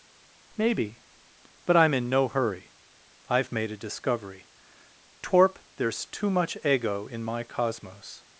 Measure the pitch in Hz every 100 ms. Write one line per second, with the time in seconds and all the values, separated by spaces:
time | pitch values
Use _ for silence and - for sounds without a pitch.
0 | _ - - _ _ - 226 196 107 113
1 | _ - - _ - _ - 170 160 135
2 | 123 135 131 135 120 92 - - - -
3 | _ _ - 127 131 117 110 104 107 -
4 | - 117 101 95 - - - - - -
5 | - - - 180 185 - - - 117 -
6 | - - 208 185 170 147 147 135 113 101
7 | 113 117 113 117 117 - 117 110 95 104
8 | - - -